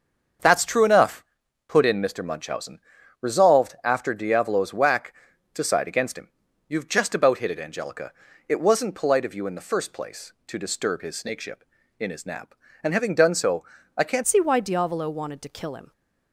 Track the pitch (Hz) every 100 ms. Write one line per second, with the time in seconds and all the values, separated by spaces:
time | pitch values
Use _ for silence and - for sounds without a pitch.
0 | _ _ _ _ 160 175 - 233 214 208
1 | 117 - _ _ _ _ _ 156 131 104
2 | 98 - 87 78 78 64 - 64 _ _
3 | _ _ 123 127 190 143 120 - 117 127
4 | - 107 107 113 110 104 92 104 143 123
5 | - _ _ _ _ - - 85 78 123
6 | 127 - - _ _ _ _ 156 147 208
7 | 220 214 143 123 113 82 78 80 71 -
8 | 65 _ _ _ - 151 170 226 233 -
9 | 147 135 117 101 98 87 - 208 - -
10 | 60 - - _ - 107 95 - 110 85
11 | 82 - - - - - _ _ _ _
12 | 104 80 90 82 - _ _ _ 156 190
13 | 233 160 160 175 101 85 - - _ -
14 | 156 247 247 415 311 254 196 180 175 165
15 | 156 156 151 143 - - 160 123 - _
16 | _ _ _